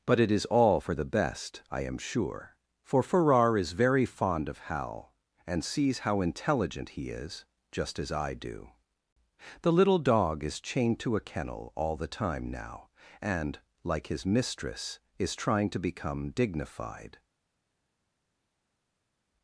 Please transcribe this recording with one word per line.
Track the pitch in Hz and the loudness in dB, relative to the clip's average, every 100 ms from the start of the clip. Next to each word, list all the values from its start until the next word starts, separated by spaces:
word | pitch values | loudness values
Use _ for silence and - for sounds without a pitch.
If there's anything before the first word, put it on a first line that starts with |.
But | - 120 | 4 4
it | 107 | 6
is | 104 | 4
all | - 120 113 82 | 4 6 6 6
for | - | 2
the | 76 | -2
best, | 71 110 76 - - - _ | 0 0 0 -4 -14 -16 _
I | 67 | -6
am | 67 64 | -4 -6
sure, | - 127 80 50 - _ _ _ | -4 -2 -2 -4 -14 _ _ _
for | - 135 | 0 0
Farrar | - 185 156 127 117 110 | 4 4 6 6 6 4
is | 85 | 0
very | 87 127 135 120 | 2 4 4 2
fond | - 98 82 71 | 0 0 0 -2
of | 69 - | -8 -6
Hal, | 76 64 55 - _ _ _ - | -6 -4 -10 -14 _ _ _ -4
and | 87 | -4
sees | - - 139 120 | -2 0 0 0
how | 110 101 | 0 2
intelligent | 87 - - 139 85 67 62 | 0 0 0 0 0 -4 -10
he | - 64 | -8 -8
is, | 58 71 - _ _ _ | -8 -10 -14 _ _ _
just | - 73 - | -6 -6 -6
as | 71 | -6
I | 76 73 | -4 -4
do. | 65 62 53 53 _ _ _ _ _ _ _ - - | -6 -10 -12 -16 _ _ _ _ _ _ _ -20 -4
The | 175 | 2
little | 170 196 185 | 4 6 6
dog | 127 113 87 78 | 4 4 4 0
is | 73 - | -4 -6
chained | - 143 117 110 | -4 0 2 2
to | 135 104 | 0 -2
a | |
kennel | - - 65 57 57 - | -2 -8 -8 -8 -10 -4
all | 80 76 | -4 -2
the | 78 | -6
time | - 101 69 62 | -4 -4 -2 -6
now, | 62 55 110 - _ - - | -8 -10 -14 -18 _ -20 -8
and, | 104 90 73 71 _ _ | -4 -2 -2 -6 _ _
like | 87 78 - | -4 -4 -2
his | 76 92 | -4 2
mistress, | 113 - - 64 58 - - _ _ | 2 0 -6 -8 -8 -12 -14 _ _
is | 92 - | -4 -2
trying | - 107 104 | 0 2 2
to | 104 | 0
become | 87 - 85 71 71 | -4 -4 -6 -4 -4
dignified. | 92 120 78 67 - 57 52 53 - _ _ _ _ _ _ _ _ _ _ _ _ _ _ _ _ _ _ _ _ _ _ | -2 0 -2 -6 -8 -12 -12 -18 -20 _ _ _ _ _ _ _ _ _ _ _ _ _ _ _ _ _ _ _ _ _ _